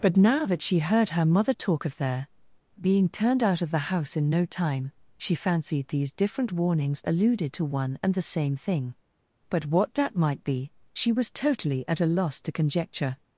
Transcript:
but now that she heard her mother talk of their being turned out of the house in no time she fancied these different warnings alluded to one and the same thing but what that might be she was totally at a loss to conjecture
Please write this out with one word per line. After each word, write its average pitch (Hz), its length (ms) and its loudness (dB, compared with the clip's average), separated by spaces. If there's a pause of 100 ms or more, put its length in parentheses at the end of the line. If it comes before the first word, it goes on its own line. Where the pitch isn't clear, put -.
but 190 160 4
now 247 300 4
that 180 160 -2
she 180 160 2
heard 190 300 2
her 165 160 2
mother 190 280 2
talk - 320 -2
of 139 120 -6
their 131 300 -4 (520)
being 190 280 2
turned 247 360 0
out 190 180 2
of 165 80 -2
the 151 240 -2
house 165 240 -2
in 147 140 2
no 170 160 2
time 139 440 -2 (280)
she - 160 -2
fancied 156 540 -2
these 143 220 -2
different 214 400 -2
warnings 170 540 0
alluded 190 500 0
to 165 100 -2
one 135 360 -2
and 190 140 0
the 185 80 0
same 147 320 0
thing 135 400 -4 (560)
but 156 160 -2
what 170 280 0
that 285 200 0
might 156 300 0
be 135 260 -4 (240)
she - 160 0
was 233 220 0
totally 151 560 -2
at - 120 -2
a 175 60 4
loss 165 360 -2
to - 100 -6
conjecture 151 680 -2 (180)